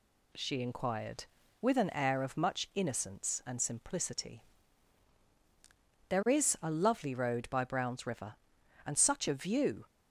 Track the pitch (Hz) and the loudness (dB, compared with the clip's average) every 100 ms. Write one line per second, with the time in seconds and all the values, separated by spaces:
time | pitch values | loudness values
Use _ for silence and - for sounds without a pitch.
0 | _ _ _ - - 135 123 - 127 110 | _ _ _ -8 -4 -2 -2 -2 -2 -2
1 | 110 113 - _ _ _ 233 262 190 147 | -6 -10 -14 _ _ _ 2 4 2 2
2 | 135 131 135 - 170 - - - 180 123 | 2 2 0 0 0 0 -4 -2 0 0
3 | 95 98 - - - 123 - 117 - 180 | -4 -4 -4 -4 -4 -2 -2 -2 -6 -4
4 | - - - 113 - _ _ _ _ _ | -2 -4 -8 -14 -20 _ _ _ _ _
5 | _ _ _ _ _ _ - _ _ _ | _ _ _ _ _ _ -20 _ _ _
6 | _ 185 220 294 - - 160 156 208 233 | _ 2 4 4 4 2 -2 2 2 2
7 | 143 127 123 120 - 131 123 131 123 127 | -4 0 0 0 0 -2 0 -2 -2 -4
8 | - 117 101 - _ _ _ - - 147 | -6 -6 -10 -12 _ _ _ -12 -4 2
9 | - 285 - 135 175 247 240 104 - _ | 4 4 0 -2 0 2 2 0 -12 _
10 | _ | _